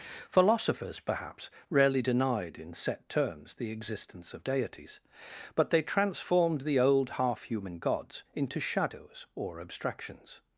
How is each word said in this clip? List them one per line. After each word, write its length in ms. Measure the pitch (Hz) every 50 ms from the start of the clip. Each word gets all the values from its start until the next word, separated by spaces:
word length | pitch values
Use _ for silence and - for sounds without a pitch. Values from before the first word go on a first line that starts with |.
| - - - - - -
Philosophers 680 | - 185 180 196 226 220 - - - - - 87 80 -
perhaps 500 | _ - - - - - - - - - - - - _
rarely 320 | 170 139 139 139 135 131
denied 580 | 117 127 120 123 135 135 123 107 92 85 -
in 160 | - 80 85 104
set 340 | - - - 117 - _ _
terms 460 | - 151 143 110 82 76 - - -
the 160 | - 127 110
existence 640 | 113 110 110 110 110 101 - - - 90 85 - -
of 100 | 85 _
deities, 560 | 131 135 135 113 90 - - 73 - - - _ _ _ - - - - - - - _
but 140 | - 151 -
they 120 | - 165
transformed 800 | 156 - - 202 202 202 160 - - - 180 180 170 165 165 139
the 180 | 135 151 143 127
old 320 | 123 139 139 135 135 127
half 320 | - - 131 127 117 - -
human 360 | - 117 107 98 95 87 85
gods 440 | - 139 117 - - _ - - - _ _
into 260 | 160 143 131 - 156
shadows 680 | - - - 196 170 135 - 76 73 - - - - _ _
or 240 | - 113 90 85 82
abstractions. 840 | 87 87 - - - 131 113 - - - - - - - - - _ _ _